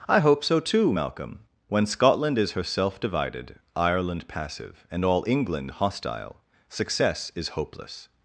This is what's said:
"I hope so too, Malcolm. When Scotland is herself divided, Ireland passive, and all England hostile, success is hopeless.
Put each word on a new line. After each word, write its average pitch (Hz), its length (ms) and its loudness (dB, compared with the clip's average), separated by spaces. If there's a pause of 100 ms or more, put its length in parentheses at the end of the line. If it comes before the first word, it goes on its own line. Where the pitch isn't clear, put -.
"I 165 120 4
hope 147 240 6
so 165 160 2
too, 196 340 2
Malcolm. 71 480 -4 (280)
When 104 180 4
Scotland 131 520 4
is 101 160 0
herself 95 480 -2
divided, 69 560 -4 (200)
Ireland 87 520 0
passive, - 600 -10
and 90 140 -2
all 92 220 2
England 85 460 -2
hostile, 57 680 -6 (280)
success - 680 -2
is 82 140 -6
hopeless. - 600 -10 (160)